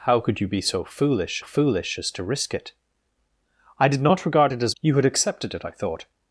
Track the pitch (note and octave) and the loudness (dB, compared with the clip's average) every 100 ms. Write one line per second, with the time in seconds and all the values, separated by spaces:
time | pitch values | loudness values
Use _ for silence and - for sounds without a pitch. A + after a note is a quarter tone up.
0 | - B2 A#2 G#2+ G2 G2 - F#2+ E2+ - | 2 2 2 -4 -2 -2 -2 -6 -8 -2
1 | C#3+ A2+ E2+ - - - D3 F#2+ - - | 0 0 -4 -8 -6 0 0 0 -4 -8
2 | - - F#2 C#3 - - - _ _ _ | -8 -8 -8 -6 -6 -8 -10 _ _ _
3 | _ _ _ _ _ _ _ _ C#3 C3+ | _ _ _ _ _ _ _ _ 2 4
4 | C#3+ F#3 F3+ D3+ C#3+ B2+ A#2 - D#3 C#3 | 4 4 4 4 4 2 -2 0 2 4
5 | C3+ - - - G#2 F2 - - G2 E2 | 2 2 -4 -4 -8 -8 -10 -8 -6 -6
6 | - _ _ | -12 _ _